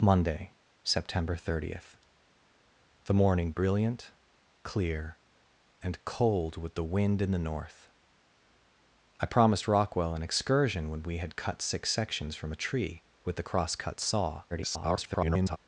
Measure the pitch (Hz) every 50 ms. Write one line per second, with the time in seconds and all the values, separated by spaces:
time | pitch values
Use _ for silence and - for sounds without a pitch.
0 | 113 101 95 92 82 85 78 76 90 - _ _ _ _ _ _ _ - - 90
1 | 85 - - 92 85 82 87 82 - - 82 80 82 85 85 87 - - - _
2 | _ _ _ _ _ _ _ _ _ _ _ _ _ _ _ _ _ _ _ _
3 | _ - 98 101 98 98 92 87 85 82 76 - 92 95 98 104 107 113 123 120
4 | - - - _ _ _ _ _ _ _ _ _ _ - - 107 92 82 80 78
5 | 78 80 - _ _ _ _ _ _ _ _ _ _ _ _ _ - 90 85 -
6 | _ - - - 123 113 104 92 82 80 - 82 82 82 _ - 82 80 87 101
7 | 101 101 104 98 101 92 95 87 82 78 78 76 76 - - - - - _ _
8 | _ _ _ _ _ _ _ _ _ _ _ _ _ _ _ _ _ _ _ _
9 | _ _ _ - - - - 123 113 110 104 - - - 104 101 104 - - 90
10 | 85 82 82 80 80 85 - - - - 135 143 143 120 101 87 78 78 78 78
11 | 80 85 85 85 90 80 - - - 113 90 - - - - 87 - - - -
12 | 110 - - - 76 76 76 - - 78 80 - - - - 127 101 82 82 85
13 | _ _ _ _ _ 90 87 - 85 - - 92 85 85 - - - 76 - -
14 | - - - 107 90 80 78 82 - _ 87 85 - - - 82 - 80 90 90
15 | - - - - 87 80 82 92 95 90 82 - _